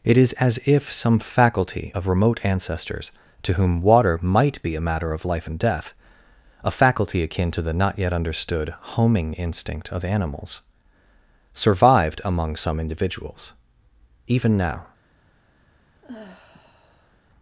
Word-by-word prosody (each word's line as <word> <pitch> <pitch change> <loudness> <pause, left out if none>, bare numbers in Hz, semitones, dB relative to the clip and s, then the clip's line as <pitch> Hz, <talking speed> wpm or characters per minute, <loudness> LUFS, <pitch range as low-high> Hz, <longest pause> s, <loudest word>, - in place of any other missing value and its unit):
It 115 +2 +4
is 130 -1 +6
as 125 -1 +1
if 145 0 +2
some 115 -1 +4
faculty 110 -3 +1
of 95 - -5
remote 105 +5 +2
ancestors 95 -2 -3 0.3
to 95 - 0
whom 90 -2 +1
water 105 -5 +5
might 110 +10 +2
be 85 -2 -4
a 80 - -5
matter 80 -1 -3
of 80 +3 -7
life 85 -3 -4
and 80 +1 -8
death - - -2 0.7
a - - -1
faculty 105 -8 +2
akin 85 +2 -3
to 85 - -4
the 80 -1 -4
not 95 +4 0
yet 90 -2 -1
understood 80 -1 -3
homing 110 -9 0
instinct 85 -2 -5
of 90 0 -7
animals 90 -6 -4 0.9
survived 105 - +5
among 80 -5 -3
some 80 -1 -1
individuals, 80 +4 -6 0.7
even 120 -3 +2
now. 85 -7 -3
90 Hz, 130 wpm, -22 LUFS, 80-110 Hz, 0.9 s, is